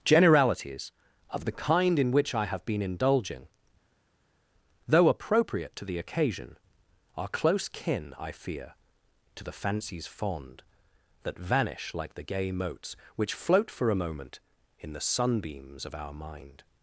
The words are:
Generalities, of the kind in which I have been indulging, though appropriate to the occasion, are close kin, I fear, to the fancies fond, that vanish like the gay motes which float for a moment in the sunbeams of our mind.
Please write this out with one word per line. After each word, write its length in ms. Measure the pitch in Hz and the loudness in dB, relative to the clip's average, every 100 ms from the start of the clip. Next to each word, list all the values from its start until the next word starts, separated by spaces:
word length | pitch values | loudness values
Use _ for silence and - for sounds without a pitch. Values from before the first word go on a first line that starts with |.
Generalities, 880 | - - 180 151 127 90 69 67 - _ _ _ _ | 8 8 10 8 6 0 -6 -12 -14 _ _ _ _
of 160 | - | -4
the 60 | - | -4
kind 480 | - - 170 185 160 | -4 2 4 4 4
in 100 | 127 | 4
which 240 | 135 143 | 2 2
I 120 | 120 | -2
have 200 | 104 95 | -2 -4
been 160 | - 104 | -2 -2
indulging, 680 | 98 90 131 139 - 65 65 _ _ _ _ _ _ _ _ _ _ _ _ _ - | -2 0 4 2 0 -10 -12 _ _ _ _ _ _ _ _ _ _ _ _ _ 2
though 220 | 160 170 | 6 6
appropriate 680 | - - 226 - 95 76 - | 4 2 2 2 -4 -6 -8
to 80 | |
the 120 | 95 87 | -4 -4
occasion, 640 | - - 143 90 62 - _ _ _ _ _ - | -4 -2 0 -2 -12 -16 _ _ _ _ _ -10
are 100 | 98 | -8
close 400 | - 156 196 - | 0 2 0 -4
kin, 460 | - - 110 73 67 | -6 -2 -2 -4 -10
I 120 | 80 | -10
fear, 440 | - - 76 64 - _ _ _ _ _ - | -8 -8 -8 -10 -18 _ _ _ _ _ -12
to 60 | |
the 100 | - | -12
fancies 520 | - 101 104 - 85 | -6 -4 -4 -6 -12
fond, 580 | - - 104 80 65 65 _ _ _ _ _ _ | -12 -6 -6 -4 -10 -18 _ _ _ _ _ _
that 160 | 90 - | -10 -8
vanish 560 | 90 135 110 69 - | 0 0 0 -4 -8
like 180 | 87 78 | -8 -8
the 100 | - | -10
gay 300 | - 95 95 | -6 -2 -2
motes 460 | 92 90 71 - - - | -2 -4 -6 -14 -16 -14
which 180 | - 104 | -4 -4
float 380 | - - 185 226 | -4 4 4 4
for 220 | - 120 | -2 0
a 40 | 98 | 2
moment 440 | 85 76 67 - _ _ _ _ | -2 -6 -10 -16 _ _ _ _
in 140 | 78 | -10
the 80 | 73 | -6
sunbeams 840 | - - 123 117 80 69 67 69 - | -4 0 0 0 -4 -10 -14 -14 -12
of 80 | |
our 180 | 76 76 | -10 -10
mind. 520 | 73 76 76 69 71 _ _ | -10 -10 -12 -16 -20 _ _